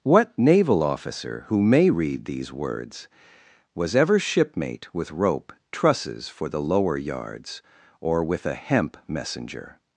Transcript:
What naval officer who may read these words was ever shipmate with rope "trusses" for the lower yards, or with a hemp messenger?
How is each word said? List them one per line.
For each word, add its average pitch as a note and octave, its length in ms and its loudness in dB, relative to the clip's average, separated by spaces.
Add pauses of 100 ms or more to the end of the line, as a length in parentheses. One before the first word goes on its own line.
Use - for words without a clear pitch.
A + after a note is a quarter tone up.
What G3 320 4
naval C#3 460 4
officer B1+ 680 -6
who G#2+ 120 2
may C#3 300 6
read D2+ 340 -2
these C2 300 -8
words A#1+ 560 -8 (680)
was E2+ 220 0
ever D#3+ 200 4
shipmate D#2 760 -2
with E2 180 -4
rope D#2+ 400 -2 (200)
"trusses" B1+ 580 -2
for - 180 -8
the D2 140 -4
lower E2+ 360 0
yards, A#1+ 640 -10 (360)
or E2 240 0
with E2 220 -4
a C#2+ 80 -2
hemp F2 420 -2 (120)
messenger? B1 720 -8 (160)